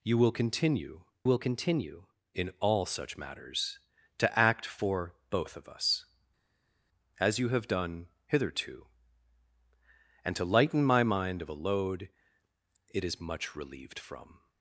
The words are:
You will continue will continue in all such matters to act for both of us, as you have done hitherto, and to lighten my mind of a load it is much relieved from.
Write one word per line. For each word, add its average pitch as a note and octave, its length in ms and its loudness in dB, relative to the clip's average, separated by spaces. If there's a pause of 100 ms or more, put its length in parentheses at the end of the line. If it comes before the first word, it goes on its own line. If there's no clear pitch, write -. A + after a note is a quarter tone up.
You A#2 140 4
will A#2 140 8
continue A2+ 720 0 (220)
will B2+ 140 4
continue A#2 680 -2 (280)
in F#2 260 -4
all G#2 260 4
such - 320 -8
matters C2+ 640 -8 (400)
to - 180 2
act A2+ 280 4
for F#2 500 -4 (140)
both - 280 -2
of - 100 -16
us, - 380 -4 (1120)
as G#2+ 200 2
you B2 100 0
have A#2+ 180 0
done F2 420 -2 (180)
hitherto, E2+ 600 -2 (1400)
and F2 120 -4
to F#2 100 -2
lighten C#3+ 400 4
my B2 180 6
mind F#2 380 0
of D#2 80 -8
a D#2 40 -8
load F#2 560 -2 (840)
it F#2+ 100 -2
is F2 160 -6
much E2 360 -8
relieved C2+ 440 -12
from. - 400 -16 (220)